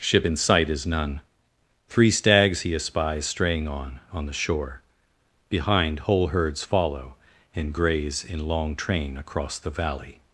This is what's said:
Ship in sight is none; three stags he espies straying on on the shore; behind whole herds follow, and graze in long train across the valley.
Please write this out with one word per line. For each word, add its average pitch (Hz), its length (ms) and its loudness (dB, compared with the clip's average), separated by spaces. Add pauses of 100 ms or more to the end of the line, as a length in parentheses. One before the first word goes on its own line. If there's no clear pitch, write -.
Ship 95 240 2
in 82 120 0
sight 82 320 4
is 76 180 -4
none; 76 320 -2 (680)
three 117 220 6
stags 101 500 6
he 85 140 -2
espies 78 500 -2
straying 82 420 -2
on 69 320 -8 (140)
on 76 140 -4
the 71 60 -8
shore; 71 500 -4 (640)
behind 85 520 2
whole 92 260 2
herds 80 360 -2
follow, 71 540 -2 (400)
and 76 180 -4
graze 78 520 0
in 78 240 -6
long 78 260 -2
train 73 420 -4
across 71 400 -6
the - 140 -8
valley. 73 500 -6 (120)